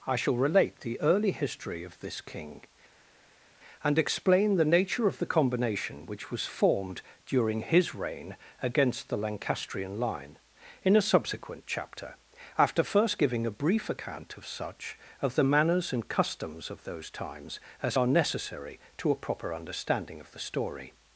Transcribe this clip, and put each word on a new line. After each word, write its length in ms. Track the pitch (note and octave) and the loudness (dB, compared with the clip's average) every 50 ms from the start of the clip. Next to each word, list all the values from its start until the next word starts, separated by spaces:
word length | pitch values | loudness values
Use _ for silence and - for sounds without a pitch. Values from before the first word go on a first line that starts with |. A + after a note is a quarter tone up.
| - | 0
I 80 | - C3 | 0 0
shall 220 | A#2+ - D3+ B2+ | 2 2 2 2
relate 420 | A#2+ C3 D3 E3 G3 D#3+ B2 - - | 4 2 4 6 4 4 4 -2 -8
the 200 | - A#2 A#2 - | -6 -6 -4 0
early 320 | E3+ D3 F3+ G#3 G#3+ G#3 | 4 4 4 4 2 0
history 520 | C3 - - D3 - - - G#2+ F2 E2+ E2+ | 0 0 -4 -4 -4 -8 -8 -6 -6 -6 -8
of 160 | F2+ - - | -10 -12 -10
this 220 | - F2+ - - | -10 -8 -8 -10
king, 440 | - - - - D2+ D2 D2 C#2+ - _ _ _ - - - - - - _ - - - - _ _ - - - - - - - | -12 -10 -10 -10 -10 -10 -14 -16 -18 _ _ _ -20 -20 -20 -20 -20 -20 _ -20 -20 -20 -20 _ _ -20 -20 -20 -20 -20 -20 -4
and 140 | - D3+ D3 | -2 2 2
explain 600 | D#3 D3+ - - - - F#3+ F#3 F#3+ G#3 G#3+ G3+ | 2 2 0 -4 0 4 4 4 6 6 4 4
the 80 | F3 D#3 | 4 4
nature 420 | D3+ E3 F3+ G3 F#3 - - A#3 | 6 6 4 4 2 -2 0 2
of 120 | F#3 - - | 0 2 0
the 80 | F3 | -4
combination 800 | - - E3 C#3+ B2 B2 A#2 B2 A#2 G#2 G2 - - C3 D3 - | 2 4 4 4 4 2 2 0 0 0 -2 -4 -6 -8 -10 -8
which 260 | - - - - - | -8 -8 -8 -6 -6
was 160 | C3+ - - | -6 -6 -6
formed 540 | - - - G#3 F3+ B2+ G2+ G2 F#2 F#2 - - - - _ _ | -6 0 2 4 4 4 2 -2 -4 -8 -10 -12 -16 -20 _ _
during 360 | - C3 B2+ A2+ A2 A2 A2 | 0 2 2 2 2 0 -2
his 340 | A2 - D#3+ F3+ E3+ - - | 0 4 4 4 4 2 -4
reign 400 | G2+ F2+ D#2+ E2 C#2+ D2+ F2+ - - - - - - | -6 -6 -6 -6 -8 -10 -12 -12 -14 -16 -20 -10 -6
against 480 | - B2 B2 D3+ C#3 B2+ A#2 - - - | -6 -2 2 2 2 2 2 -2 -6 -4
the 80 | B2+ | -4
Lancastrian 840 | G#2 G#2+ G#2+ G#2+ G2+ - - C#3 - - - - G#2+ F#2+ F#2+ G2 A2 | -2 -2 -4 -4 -6 -2 -4 -4 -4 -4 -6 -6 -6 -4 -4 -4 -2
line, 400 | A#2+ A#2 F#2 D2 C#2 D2 D#2 - _ _ _ - - - - - | -2 -2 -2 -4 -8 -14 -18 -20 _ _ _ -20 -20 -20 -20 0
in 140 | - F#3+ G3+ | 4 6 6
a 40 | G#3+ | 6
subsequent 640 | G3 - - - - - - - - - E2+ D2+ - | 6 6 4 4 4 2 -8 -8 -8 -10 -10 -10 -8
chapter, 520 | - - - D#2 - - - - - - - _ _ - - - - - | -6 -6 -6 -6 -8 -10 -12 -12 -12 -14 -16 _ _ -20 -20 -20 -6 2
after 260 | - D3 C3 - - | 2 2 4 4 0
first 360 | D#3 - - G3+ A3+ G#3 - - | 0 4 4 4 4 4 2 2
giving 280 | D3+ B2+ B2 A#2 A2+ | 2 2 2 0 -2
a 40 | A#2 | -2
brief 380 | G#2 - C#3 D#3+ G#3+ G#3+ - - | -2 0 0 2 2 2 0 -2
account 480 | C3+ - - - D#2+ D2 D#2+ _ - | -6 -6 -6 -10 -10 -10 -10 _ -14
of 80 | - - | -12 -12
such 540 | - - - F2 E2+ F#2+ - - - - - - - - - | -12 -8 -8 -8 -8 -8 -10 -14 -14 -14 -16 -20 -20 -6 -2
of 160 | - C3 - | -2 0 2
the 80 | - C#3 | 2 4
manners 480 | C3+ D3 D3 D#3 E3 F3 F3+ E3+ - | 6 6 4 4 4 2 2 0 0
and 160 | - A#2+ - - | -2 -4 -4 0
customs 600 | - - - - - - A2 A#2+ - E2 - - | 0 0 0 0 -2 -8 -8 -10 -10 -10 -10 -10
of 140 | G2+ - | -10 -10
those 260 | - - F2+ E2 D#2 - | -8 -10 -8 -8 -10 -12
times 520 | - - F#2+ D2+ D2 D2 D2 - - - - - - - | -8 -8 -8 -8 -8 -10 -12 -12 -12 -14 -14 -20 -10 -4
as 160 | - B2+ - | -4 0 2
are 120 | C3+ B2 | 2 2
necessary 760 | B2 C#3 F3 - - - - - - - D2+ C#2+ C#2+ - - - - _ | 4 4 4 2 2 -2 -4 -6 -6 -8 -8 -10 -10 -12 -14 -20 -18 _
to 160 | - - D3+ | -2 0 0
a 40 | C#3+ | 0
proper 360 | - - - A2+ - - F#2 | 0 -2 -6 -4 -4 -4 -6
understanding 680 | E2 E2 E2 F2+ - - - - C#3 A2+ D#2+ - E2 D2+ | -6 -6 -6 -8 -8 -8 0 0 0 0 0 -6 -10 -14
of 100 | D2+ - | -14 -16
the 80 | - - | -12 -10
story. 540 | - - - C#3+ A#2 F#2 D2 C2+ C2+ C2 - _ _ _ _ | -10 -6 -4 -2 -2 -2 -4 -8 -12 -14 -18 _ _ _ _